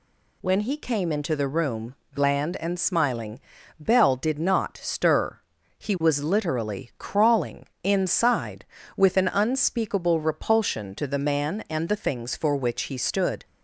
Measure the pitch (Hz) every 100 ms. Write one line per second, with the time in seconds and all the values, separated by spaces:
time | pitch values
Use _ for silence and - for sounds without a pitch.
0 | _ _ _ _ 175 190 208 302 - 226
1 | 170 147 147 143 139 151 156 110 113 -
2 | _ 139 143 143 151 180 170 175 - 175
3 | 143 120 107 120 _ - - - 156 240
4 | 160 131 156 147 175 175 107 - - -
5 | 170 139 85 - _ _ _ _ - 190
6 | 160 143 147 202 196 127 107 98 107 _
7 | - 202 220 226 123 - - _ 196 202
8 | 185 - 240 202 113 101 - - - -
9 | 190 - 190 - 220 254 - - 214 190
10 | 175 165 156 151 - 220 208 - 101 98
11 | 139 139 143 143 147 208 - 156 165 208
12 | 170 127 120 - 151 143 127 - - 131
13 | - - 170 107 - _